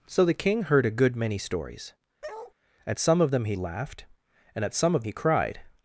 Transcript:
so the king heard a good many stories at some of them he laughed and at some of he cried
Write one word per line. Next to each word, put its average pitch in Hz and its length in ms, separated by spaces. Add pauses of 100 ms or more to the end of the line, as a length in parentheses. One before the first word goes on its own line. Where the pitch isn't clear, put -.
so - 180
the 170 80
king 208 300
heard 143 220
a 110 60
good 123 240
many 113 220
stories 73 560 (920)
at 113 120
some 170 240
of 147 80
them 127 140
he 104 120
laughed 92 500 (500)
and 107 80
at 101 100
some 175 220
of 120 80
he 107 80
cried 110 500 (220)